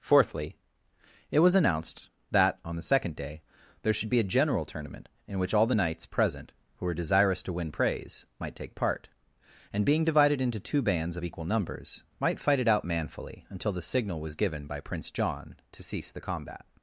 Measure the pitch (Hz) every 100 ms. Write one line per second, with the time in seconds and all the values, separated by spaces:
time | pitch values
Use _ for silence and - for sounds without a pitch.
0 | - 143 120 82 78 - _ _ _ _
1 | _ - _ 147 175 185 131 80 80 -
2 | - _ _ 101 95 - 82 82 - 135
3 | 87 76 73 78 _ _ - _ 107 110
4 | 110 120 98 120 156 104 76 80 73 -
5 | - _ - 98 92 107 113 113 85 80
6 | - - 104 71 67 _ _ _ 90 82
7 | 82 95 101 90 - 87 80 - 123 71
8 | - - - _ 80 - 73 - 110 -
9 | - _ _ _ _ - _ 104 104 156
10 | 160 151 143 143 127 110 - 147 107 85
11 | 82 85 85 - 82 110 92 76 - -
12 | _ _ - 170 - 135 113 107 - 85
13 | 78 - 69 - _ 95 107 90 - 127
14 | 104 80 78 76 101 78 71 73 - 82
15 | - - 98 71 - - _ - - 95
16 | - - 87 87 71 - - _